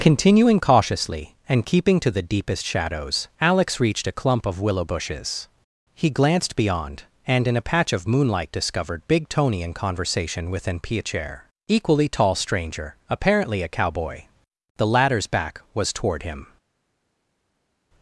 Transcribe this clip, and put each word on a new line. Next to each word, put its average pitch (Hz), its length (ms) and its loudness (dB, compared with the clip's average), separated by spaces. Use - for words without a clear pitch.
Continuing 202 580 6
cautiously, 95 760 2
and 123 160 2
keeping 180 360 2
to 135 100 0
the 95 140 -2
deepest 98 420 -4
shadows, 80 640 -4
Alex 180 400 2
reached 110 280 0
a - 100 -6
clump 127 300 0
of 92 120 -4
willow 98 240 0
bushes. - 640 -6
He - 160 0
glanced 147 460 2
beyond, 85 480 -2
and 127 200 2
in 120 80 0
a 117 60 0
patch - 320 0
of 90 140 -4
moonlight 113 440 0
discovered 85 560 -6
Big 160 220 2
Tony 120 320 0
in 85 140 -6
conversation 87 760 -4
with 92 180 -4
an 87 120 -4
piacere - 640 -6
equally 151 420 2
tall 101 240 2
stranger, 80 600 -4
apparently 156 500 0
a 85 60 -4
cowboy. 82 560 -4
The 110 100 2
latter's 120 400 2
back 82 340 -4
was 101 180 -2
toward 85 300 -4
him. 71 280 -12